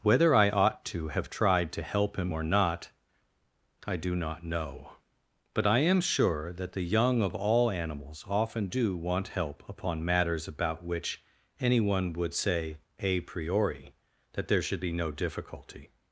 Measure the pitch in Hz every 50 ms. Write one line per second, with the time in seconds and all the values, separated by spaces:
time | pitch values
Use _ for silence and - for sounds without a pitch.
0 | - 104 110 135 165 165 139 113 101 101 104 101 95 107 - - _ - - 85
1 | 80 78 - 92 85 - - - 110 98 92 90 87 80 - 85 80 - - 101
2 | 104 101 - - 90 90 82 80 80 80 92 104 95 85 85 - - - _ _
3 | _ _ _ _ _ _ _ _ _ _ _ _ _ _ _ _ - - 95 85
4 | 85 92 90 87 82 78 80 80 82 82 82 82 80 71 69 69 67 - - _
5 | _ _ _ _ _ _ _ _ _ _ _ 113 98 101 110 123 151 170 190 190
6 | 175 - - - 120 95 80 76 78 87 90 87 92 90 - 98 90 85 104 110
7 | 117 127 127 120 104 92 98 98 101 104 113 120 123 117 98 87 82 78 76 73
8 | 69 71 76 - - 95 98 104 113 110 - 117 104 92 90 127 120 101 92 85
9 | 82 87 90 95 101 - - 98 82 73 71 _ - - - - - 92 82 80
10 | 80 87 90 90 87 85 82 80 78 - 78 - 85 80 82 82 87 87 87 85
11 | - - - - _ _ _ _ _ _ _ _ 131 123 127 120 107 101 98 95
12 | 92 90 80 87 87 82 - - - 101 90 85 82 80 78 - _ _ _ -
13 | 104 95 92 90 85 - - 87 80 80 92 107 107 87 73 69 69 - _ _
14 | _ _ _ _ _ _ - - 92 - 107 92 80 - 104 82 92 87 85 85
15 | 85 78 76 - 90 82 - - 82 - - 73 - - - - 71 - _ _
16 | _ _